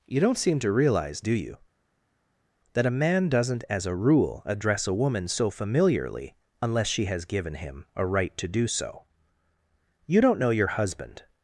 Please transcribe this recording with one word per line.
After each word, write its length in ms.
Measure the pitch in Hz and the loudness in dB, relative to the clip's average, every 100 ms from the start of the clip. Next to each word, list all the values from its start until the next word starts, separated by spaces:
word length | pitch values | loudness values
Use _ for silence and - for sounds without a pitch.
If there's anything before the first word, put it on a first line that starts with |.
| _ | _
You 120 | 131 | 0
don't 180 | 208 247 | 2 2
seem 200 | 185 151 | 0 2
to 120 | 110 | 2
realize, 500 | 107 147 98 73 76 | 2 4 2 -2 -6
do 100 | 107 | -2
you, 260 | 113 64 - _ _ _ _ _ _ _ _ _ _ _ | -2 -4 -12 _ _ _ _ _ _ _ _ _ _ _
that 140 | 120 123 | 0 0
a 40 | |
man 380 | 123 156 185 185 | 2 2 2 2
doesn't 360 | 127 120 120 - | 2 2 -4 -4
as 160 | 101 | -4
a 100 | 90 | -2
rule 480 | 90 120 156 78 55 | 0 4 6 4 -2
address 420 | - 104 107 101 - | -6 -2 0 -2 -2
a 60 | |
woman 340 | 95 139 110 87 | 0 0 -2 -4
so 240 | - 110 | -2 -2
familiarly 840 | - 104 127 190 104 64 57 67 _ _ _ | -2 -2 2 2 2 -4 -8 -12 _ _ _
unless 260 | 117 113 107 | -2 0 -2
she 180 | - | -2
has 200 | 104 90 | -2 -4
given 300 | 85 101 82 | -4 -6 -4
him 300 | 76 80 69 - - | -10 -12 -14 -12 -4
a 80 | |
right 300 | 95 98 90 - | -2 0 -2 -6
to 100 | 90 | -4
do 220 | 107 117 | -2 -2
so/' 340 | - 62 - _ _ _ _ _ _ _ _ _ _ - | -4 -8 -12 _ _ _ _ _ _ _ _ _ _ 2
You 140 | 190 | 4
don't 180 | 254 214 | 4 4
know 120 | 127 | 2
your 180 | 110 101 | 2 0
husband 540 | - 104 - 58 - - _ | 0 -2 -4 -14 -16 -20 _